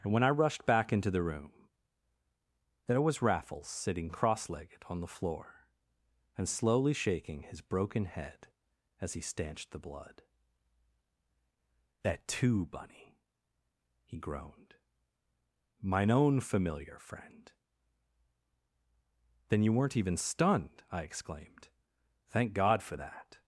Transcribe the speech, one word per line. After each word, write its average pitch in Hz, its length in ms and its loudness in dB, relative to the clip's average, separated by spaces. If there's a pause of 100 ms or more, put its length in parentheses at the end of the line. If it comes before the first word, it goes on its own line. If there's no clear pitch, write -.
And 101 80 0
when 113 120 4
I 131 60 6
rushed 147 360 2
back 113 260 4
into 101 200 2
the 92 120 2
room, 76 460 -6 (1160)
there 123 140 2
was 151 200 0
Raffles 87 460 0
sitting 82 420 -4
cross 110 400 0
legged 78 400 -12
on 87 100 -6
the 87 80 -6
floor, - 640 -8 (680)
and 95 120 -2
slowly 127 440 2
shaking 80 500 -4
his - 180 -14
broken 98 440 -2
head 73 440 -12 (500)
as 92 140 -6
he 82 80 -8
stanched - 500 -8
the 78 80 -12
blood. - 440 -14 (1800)
"That - 240 -2
too, 113 380 2
Bunny!" - 540 -16 (840)
he - 140 -12
groaned. 71 580 -10 (1040)
"Mine 98 320 2
own 139 300 6
familiar 80 580 -2
friend!" - 540 -18 (1900)
"Then 107 140 4
you 107 100 6
weren't 131 260 2
even 92 200 2
stunned!" - 720 0
I 87 120 -4
exclaimed. - 680 -12 (580)
"Thank 117 260 -2
God 101 300 4
for 85 140 -10
that!" - 420 -12 (100)